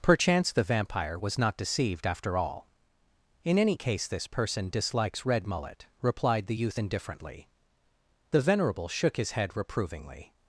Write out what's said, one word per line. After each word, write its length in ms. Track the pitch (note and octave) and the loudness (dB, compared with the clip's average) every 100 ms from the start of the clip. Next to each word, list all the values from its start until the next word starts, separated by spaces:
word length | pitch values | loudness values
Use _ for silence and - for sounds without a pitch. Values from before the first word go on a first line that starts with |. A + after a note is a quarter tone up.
"Perchance 500 | - E3 - F3+ F3+ | 6 6 6 4 4
the 120 | - | 0
vampire 540 | G#2+ A2+ G#2 G2+ D2+ | 2 0 0 -4 -4
was 220 | F2 G2+ - | -4 -2 0
not 200 | A2 - | 0 0
deceived 500 | G2 - B2 E2+ G2 | -4 0 0 0 -2
after 300 | F2 G#2 F2+ | -2 0 0
all. 300 | D#2+ - - _ _ _ _ _ _ _ | 0 -6 -16 _ _ _ _ _ _ _
In 160 | E3 F#3+ | 0 4
any 180 | G#3+ E3+ | 4 0
case 300 | B2+ G2 - | -2 -2 -2
this 200 | F#2+ - | -6 -4
person 420 | - A2+ - F#2 | -2 -2 -2 -2
dislikes 560 | A2 - B2 G#2+ - | -2 -2 0 -2 -2
red 200 | B2+ A#2+ | 0 0
mullet," 420 | G2 F2 C#2+ - - _ | 0 -6 -6 -16 -20 _
replied 460 | B2 - C3 A2+ G2 | -2 2 2 2 0
the 80 | |
youth 260 | A2 A2+ - | -2 -2 -2
indifferently. 720 | G2+ G2+ - D2+ D#2 - - _ _ _ _ _ _ _ _ | -2 -4 -6 -12 -12 -14 -20 _ _ _ _ _ _ _ _
The 100 | D#3 | 4
venerable 480 | C3+ G3+ D3+ F#2+ F2 | 4 4 2 0 -6
shook 280 | - E3 - | 0 0 0
his 140 | A2 | -2
head 260 | - G2 A2+ | -2 -2 -2
reprovingly. 760 | G2 - F2+ D#2 C2+ - - _ | -4 -2 -2 -6 -12 -16 -18 _